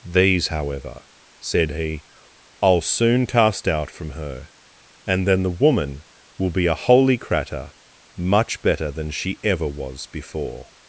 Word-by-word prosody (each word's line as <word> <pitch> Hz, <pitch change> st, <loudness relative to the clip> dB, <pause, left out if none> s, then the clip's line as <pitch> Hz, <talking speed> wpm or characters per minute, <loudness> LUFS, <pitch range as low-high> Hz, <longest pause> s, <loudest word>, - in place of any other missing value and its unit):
'These, 90 Hz, 0 st, +3 dB
however,' 70 Hz, -4 st, -7 dB, 0.4 s
said 80 Hz, -3 st, 0 dB
he, 80 Hz, -1 st, -5 dB, 0.6 s
'I'll 90 Hz, -3 st, +5 dB
soon 120 Hz, +8 st, +3 dB
cast 110 Hz, -5 st, +2 dB
out 75 Hz, -2 st, 0 dB
from 75 Hz, -2 st, -11 dB
her, 70 Hz, -2 st, -10 dB, 0.6 s
and 95 Hz, 0 st, 0 dB
then 95 Hz, -1 st, +3 dB
the 90 Hz, -, -1 dB
woman 85 Hz, -, +1 dB, 0.3 s
will 95 Hz, -1 st, -1 dB
be 90 Hz, +1 st, 0 dB
a 80 Hz, -2 st, +2 dB
holy 125 Hz, +5 st, +5 dB
cratur, -, -, -4 dB, 0.4 s
much 100 Hz, +6 st, +1 dB
better 75 Hz, -2 st, 0 dB
than 80 Hz, +1 st, -7 dB
she 95 Hz, +5 st, -4 dB
ever 90 Hz, -7 st, 0 dB
was 65 Hz, -2 st, -9 dB
before. -, -, -9 dB
85 Hz, 145 wpm, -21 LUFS, 75-95 Hz, 0.6 s, I'll